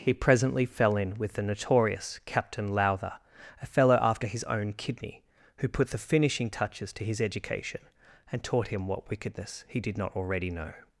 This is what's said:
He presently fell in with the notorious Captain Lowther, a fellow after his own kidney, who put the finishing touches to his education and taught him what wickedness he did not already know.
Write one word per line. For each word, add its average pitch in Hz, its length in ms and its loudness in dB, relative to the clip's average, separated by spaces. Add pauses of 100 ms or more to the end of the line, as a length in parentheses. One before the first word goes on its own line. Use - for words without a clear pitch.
He 127 120 4
presently 131 500 4
fell 107 320 2
in 101 220 -2
with 107 140 -4
the 107 100 -4
notorious 104 800 0
Captain 107 480 -2
Lowther, 98 460 0 (420)
a 131 60 -12
fellow 127 340 6
after 113 240 2
his 113 200 -6
own 104 280 -2
kidney, - 480 -8 (360)
who 135 100 -2
put - 240 0
the 113 80 -4
finishing 147 500 2
touches - 440 -4
to - 120 -8
his 107 160 -2
education - 600 -4 (500)
and 127 120 -4
taught 120 260 0
him 95 180 -4
what 95 240 -4
wickedness - 560 -8
he - 120 -4
did 101 200 -4
not 98 160 -4
already 92 340 -2
know. 80 240 -6 (260)